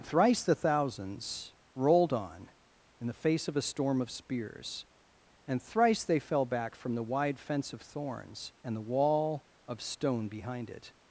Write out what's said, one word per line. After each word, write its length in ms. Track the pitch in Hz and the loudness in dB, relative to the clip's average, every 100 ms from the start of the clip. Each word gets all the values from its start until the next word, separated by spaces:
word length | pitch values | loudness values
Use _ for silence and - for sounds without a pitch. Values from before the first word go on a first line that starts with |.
Thrice 400 | - 156 220 240 | 2 4 6 4
the 120 | - | 4
thousands 960 | 156 165 147 139 - 95 104 - - - _ _ | 4 4 2 0 -4 -8 -8 -8 -10 -12 _ _
rolled 360 | 131 139 175 170 | 2 6 6 6
on 380 | 123 92 85 104 _ _ _ _ _ | 2 -2 -12 -20 _ _ _ _ _
in 80 | 117 | -8
the 60 | |
face 340 | - 160 160 - | -2 0 0 0
of 80 | |
a 60 | 143 | -2
storm 400 | - - 135 131 | -4 -2 0 0
of 100 | 123 | -2
spears, 720 | - - 127 107 - - - - _ _ _ _ _ - | -8 -6 -6 -6 -10 -12 -12 -14 _ _ _ _ _ -4
and 140 | 131 | -4
thrice 420 | - 220 233 220 | 0 4 6 4
they 160 | - 160 | 2 0
fell 260 | - 147 | 2 0
back 300 | 123 123 113 | 2 -2 -4
from 200 | - 131 | -6 -4
the 80 | 117 | -2
wide 360 | 113 131 143 131 | 0 0 0 -2
fence 320 | - 147 - | -2 -4 -2
of 80 | 120 | -10
thorns 720 | - 147 147 113 101 104 - _ | -12 -8 -8 -8 -10 -14 -16 _
and 120 | 127 | -6
the 60 | 110 | -6
wall 640 | 107 127 143 151 156 151 - _ - | -2 0 2 2 0 -4 -10 _ -12
of 140 | 117 | -10
stone 460 | - - 143 120 107 | -10 -2 0 0 -2
behind 420 | 107 110 123 113 | -6 -8 -8 -8
it. 240 | - - _ _ | -12 -18 _ _